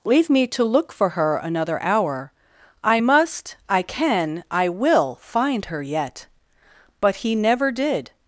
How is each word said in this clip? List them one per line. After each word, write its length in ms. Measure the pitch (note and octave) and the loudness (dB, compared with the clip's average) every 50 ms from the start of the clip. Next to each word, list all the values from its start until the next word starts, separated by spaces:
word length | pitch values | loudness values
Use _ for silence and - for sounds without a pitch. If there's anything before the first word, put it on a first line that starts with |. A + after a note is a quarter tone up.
| _ | _
Leave 260 | G3+ B3 D#4 D#4+ - | 4 4 4 4 4
me 180 | C#4 C4+ B3+ | 4 2 2
to 160 | A#3+ - - A#3+ | 0 0 -2 0
look 280 | A3+ A3+ D4 E4 - | 2 2 2 0 0
for 180 | - - G#3 F3+ | -2 -2 -2 0
her 280 | E3+ F3 D#3 D#3 D3+ | 2 0 0 0 0
another 440 | - - E3 E3 D#3+ D#3+ E3+ D#3+ - | -2 -2 -4 -2 -2 -2 -2 -4 -4
hour. 500 | - F3 G3+ A3 G3 D3+ C3+ C3 C3+ C3+ _ _ _ _ _ _ - _ _ _ - | -2 0 0 0 0 0 -4 -6 -8 -12 _ _ _ _ _ _ -20 _ _ _ 0
I 180 | A3 A3+ A3+ | 0 0 2
must, 580 | A#3 B3 C#4 D4+ E4 D#4+ - - - - - _ _ | 2 4 4 4 2 2 -4 -14 -16 -16 -20 _ _
I 140 | - G3 F#3 | -2 -2 -2
can, 640 | F#3 - - B3 D#4+ D#4 A3+ F#3 E3 D#3 D3+ E3+ - _ | -2 -2 -4 -2 0 0 0 0 0 -2 -4 -8 -8 _
I 200 | - F3+ F3+ F3+ | -2 -2 -2 -2
will 500 | F3 F#3+ B3 D#4 E4 G3 D3 C3 B2 _ | -2 -2 0 2 4 2 2 0 -6 _
find 440 | - - - A#3 B3+ C#4+ C4+ G#3+ F#3 | -18 -4 -2 -2 0 0 -2 -4 -6
her 180 | - E3 D3+ C#3+ | -6 -8 -8 -6
yet!' 440 | C#3 D3 D#3 D3 B2+ _ - - _ _ _ _ _ _ _ _ _ _ - _ _ _ _ | -4 -4 -4 -4 -6 _ -16 -20 _ _ _ _ _ _ _ _ _ _ -20 _ _ _ _
"But 160 | - G3+ G3 | 0 0 0
he 180 | - - A3+ A3+ | 0 -2 -2 -2
never 360 | A3 G#3+ A3 B3 B3 C#4 C4+ | 0 2 0 2 2 0 -2
did. 400 | A#3+ B3+ C4+ D4+ C4 D3+ A#2+ - _ _ _ | -2 -2 -2 -2 -2 -4 -6 -10 _ _ _